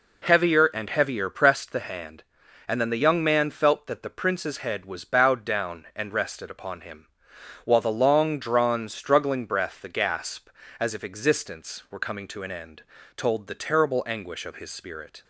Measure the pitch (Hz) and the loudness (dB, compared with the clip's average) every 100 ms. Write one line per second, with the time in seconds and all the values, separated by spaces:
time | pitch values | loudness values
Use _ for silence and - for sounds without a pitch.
0 | _ _ - 170 170 156 156 110 107 147 | _ _ 2 4 6 4 4 2 -4 0
1 | 139 117 95 - 143 139 - 123 - 92 | 0 0 -4 6 6 6 -6 -8 -6 -10
2 | 80 78 _ _ _ - - 120 117 117 | -10 -16 _ _ _ -16 -6 -2 0 4
3 | 151 170 160 151 151 - 147 151 - 117 | 4 4 2 2 0 4 4 4 -2 -8
4 | - - 185 180 156 135 123 101 95 90 | -10 -4 -2 -2 -6 -6 -4 -6 -6 -12
5 | - 127 131 127 110 104 90 85 76 - | 0 4 4 4 0 -2 -2 -8 -14 -10
6 | 104 107 98 - 90 95 95 87 87 78 | -4 -4 -4 -6 -12 -10 -10 -10 -12 -18
7 | _ _ _ - - - - 117 113 110 | _ _ _ -20 -20 -12 2 4 4 4
8 | 131 147 156 147 117 120 120 117 110 - | 6 6 4 -2 0 2 2 0 -4 -10
9 | - 143 143 131 110 98 90 - 92 113 | 2 2 2 -4 -2 -2 -2 -6 -8 -2
10 | 98 82 - - _ _ - - 117 107 | -2 -2 -8 -12 _ _ -20 -6 -4 -4
11 | 104 101 131 - - 80 - - - 98 | -10 -2 0 0 -4 -14 -12 -16 -14 -10
12 | - 101 98 104 95 87 82 78 _ - | -8 -8 -10 -10 -8 -10 -12 -20 _ -20
13 | - - 127 110 98 98 - 156 151 127 | -20 -4 -2 -2 -6 -10 0 2 2 0
14 | - 113 90 80 87 - 85 - 90 80 | -2 -6 -8 -10 -12 -12 -14 -12 -12 -14
15 | 76 - | -14 -20